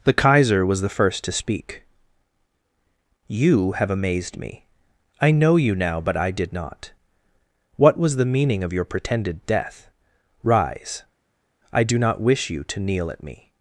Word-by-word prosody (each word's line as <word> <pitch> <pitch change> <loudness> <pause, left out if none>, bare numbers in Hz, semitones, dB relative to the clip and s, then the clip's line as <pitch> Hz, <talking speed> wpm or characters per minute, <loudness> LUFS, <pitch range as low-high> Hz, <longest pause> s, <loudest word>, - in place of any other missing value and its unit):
The 135 - +4
Kaiser 135 -10 +5
was 95 0 0
the 100 - -2
first - - 0
to - - -4
speak. - - -5 1.4
"You 110 - +2
have 105 -2 -2
amazed 90 -2 -3
me. - - -13 0.6
I 145 +2 +5
know 155 +2 +5
you 120 -11 +2
now, 85 -3 -2
but - - -2
I 90 +3 -1
did 90 -3 -5
not. 90 -2 -11 0.8
What 150 +2 +6
was 160 -5 0
the 130 - +2
meaning 130 -6 0
of 90 0 -5
your 90 -1 -2
pretended 95 -4 -5
death? - - -4 0.5
Rise, - - 0 0.7
I 115 - +3
do 120 +1 0
not 115 -2 0
wish 130 +4 +1
you 75 -4 -7
to 95 - -8
kneel 95 -4 -3
at - - -16
me." - - -17
100 Hz, 165 wpm, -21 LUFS, 90-130 Hz, 1.4 s, What